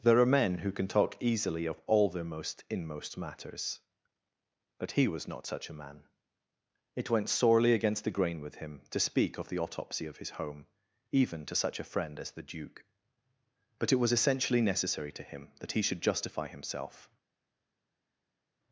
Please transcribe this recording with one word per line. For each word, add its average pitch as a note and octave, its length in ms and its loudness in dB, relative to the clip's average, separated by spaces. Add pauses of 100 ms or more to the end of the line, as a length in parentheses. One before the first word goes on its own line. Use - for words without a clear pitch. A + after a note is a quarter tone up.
There A#2 160 8
are B2+ 200 6
men F#2 200 2
who F#2+ 120 0
can F#2+ 160 -4
talk G2 320 2
easily F#2+ 480 0
of D#2 180 -4
all G#2+ 240 4
their F2 140 -4
most D#2+ 480 -8
inmost D#2+ 480 -6
matters, - 640 -10 (960)
but - 140 -6
he C#3 140 4
was D#2+ 200 -4
not D2+ 180 -10
such - 240 -8
a D#2+ 80 -12
man. D2 280 -14 (920)
It B2 160 -4
went A2 180 2
sorely A#2 440 6
against G#2+ 300 2
the - 80 0
grain E2+ 300 0
with D2 140 -8
him D2+ 340 -10
to G2+ 100 -2
speak G2+ 380 0
of E2+ 120 -8
the F2+ 100 -2
autopsy - 480 -6
of D2+ 100 -12
his - 140 -10
home, D2 340 -8 (460)
even G#2 340 0
to - 100 -8
such - 240 -2
a E2 100 -8
friend D#2 300 -4
as D2 120 -10
the D#2+ 100 -12
Duke; D2+ 420 -12 (920)
but - 160 2
it B2+ 40 4
was A#2+ 140 2
essentially B2 480 2
necessary F#2 520 0
to - 100 -14
him - 380 -12
that - 140 -10
he A2 100 2
should F2+ 180 -2
justify - 460 -2
himself. - 640 -10 (1600)